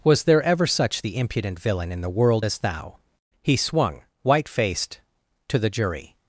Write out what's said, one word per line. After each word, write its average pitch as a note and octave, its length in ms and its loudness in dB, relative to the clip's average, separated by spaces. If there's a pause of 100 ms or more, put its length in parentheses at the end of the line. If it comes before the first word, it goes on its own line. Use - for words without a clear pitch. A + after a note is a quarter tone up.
Was D3+ 200 4
there D#3 180 6
ever E3+ 240 0
such - 380 -2
the G#2+ 160 -6
impudent G#2 420 -4
villain F2+ 320 -2
in F2+ 100 -6
the F2+ 80 -4
world A2+ 380 2
as G#2+ 160 -4
thou?" D#2+ 400 -6 (440)
He C#3 140 2
swung, A#2+ 460 -2 (200)
white C#3+ 260 2
faced, - 520 -4 (480)
to C3+ 100 0
the A2 120 2
jury. F#2+ 460 -6 (120)